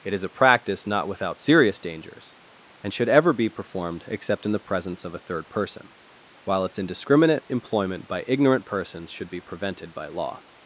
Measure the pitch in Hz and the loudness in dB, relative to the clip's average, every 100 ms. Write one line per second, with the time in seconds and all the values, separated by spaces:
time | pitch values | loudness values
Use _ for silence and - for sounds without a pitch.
0 | 98 98 92 - 131 120 - 98 101 104 | -4 -4 -4 4 6 6 2 -6 -2 -2
1 | 82 98 92 78 - 160 113 - 85 80 | -2 -4 -6 -2 4 6 6 2 -10 -10
2 | 80 - - - - - - - 104 - | -14 -18 -20 -20 -20 -20 -20 -10 -8 -2
3 | 120 139 165 117 110 - - 95 87 85 | 4 6 6 2 0 -2 -8 -6 -4 -6
4 | - 107 - 104 104 104 - 92 90 87 | -6 -8 -2 -2 0 -2 -2 -4 -4 -10
5 | 87 82 - 85 80 110 95 - - - | -10 -12 -8 -8 -4 -4 -4 -6 -20 -20
6 | - - - - - 95 92 - 92 92 | -20 -20 -20 -12 -2 0 0 -4 -6 -8
7 | - 143 160 151 - 123 - 110 95 90 | 4 6 6 2 -2 -6 -2 0 0 -4
8 | 90 92 101 131 139 127 - 101 87 85 | -6 -8 -2 2 4 2 0 -6 -6 -10
9 | 85 - 90 87 - 85 98 90 85 78 | -14 -12 -10 -10 -12 -8 -6 -8 -12 -12
10 | 76 82 69 - - - | -10 -6 -8 -8 -20 -20